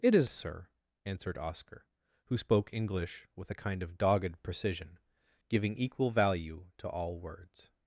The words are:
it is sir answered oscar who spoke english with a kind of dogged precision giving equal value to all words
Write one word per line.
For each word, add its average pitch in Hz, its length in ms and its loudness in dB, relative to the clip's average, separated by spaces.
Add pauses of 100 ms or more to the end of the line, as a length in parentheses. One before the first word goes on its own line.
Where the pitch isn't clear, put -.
it 233 140 6
is 143 140 6
sir 82 400 -10 (360)
answered 95 340 -4
oscar - 480 -10 (400)
who 127 100 -2
spoke 104 360 2
english 95 640 -4
with 92 160 -12
a 104 40 -6
kind 95 280 -4
of 87 160 -10
dogged 95 440 4
precision 87 560 -4 (500)
giving 107 280 2
equal 127 340 0
value 90 640 0
to 92 120 -8
all 85 300 -4
words 85 540 -16 (140)